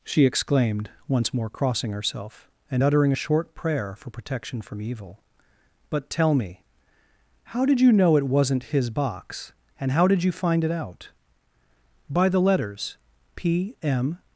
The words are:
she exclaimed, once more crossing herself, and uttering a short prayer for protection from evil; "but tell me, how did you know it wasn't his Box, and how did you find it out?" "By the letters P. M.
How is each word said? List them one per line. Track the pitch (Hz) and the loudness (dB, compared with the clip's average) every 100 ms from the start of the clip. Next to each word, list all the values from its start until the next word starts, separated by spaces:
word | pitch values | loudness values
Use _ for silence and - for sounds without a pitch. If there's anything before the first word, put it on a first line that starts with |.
she | - - | -2 2
exclaimed, | 131 - - 139 117 104 107 - - | 2 2 -2 0 0 -2 -6 -14 -2
once | 131 117 | 0 0
more | 123 110 | -4 -6
crossing | - 135 117 113 | -2 -2 -2 -4
herself, | 104 - 113 104 - _ _ _ | -6 -6 -8 -12 -16 _ _ _
and | 127 | 0
uttering | 143 147 143 | 2 4 2
a | |
short | 135 - 151 165 | 0 0 -2 -2
prayer | - 165 147 101 98 | -8 -4 -4 -6 -10
for | - | -12
protection | 117 - 127 - 120 | -14 -8 -8 -6 -10
from | - 104 | -8 -8
evil; | 107 113 95 95 _ _ _ _ _ _ _ | -8 -8 -12 -18 _ _ _ _ _ _ _
"but | 151 - | -6 -4
tell | - 160 | 0 2
me, | 143 95 95 _ _ _ _ _ _ _ _ | 2 -2 -12 _ _ _ _ _ _ _ _
how | - 240 | -8 -2
did | 262 254 | 2 6
you | 254 | 6
know | 214 180 151 | 8 6 4
it | 139 | 4
wasn't | 139 135 131 | 2 2 0
his | - 143 120 | 0 -2 0
Box, | 110 135 92 - - - _ _ _ | -2 -4 -6 -14 -18 -18 _ _ _
and | 135 | -2
how | 143 185 | 2 2
did | 190 | 4
you | 180 | 0
find | - 175 165 | 0 0 0
it | 160 | 0
out?" | 165 107 87 - _ _ _ _ _ _ _ _ _ - | -4 -8 -12 -20 _ _ _ _ _ _ _ _ _ -6
"By | 147 190 | 0 2
the | 185 | 2
letters | 190 190 104 101 - - _ _ _ | 2 2 -2 -8 -14 -14 _ _ _
P. | - 170 170 190 - | -6 -2 -2 -4 -6
M. | 151 131 131 175 _ | -2 -2 -2 -6 _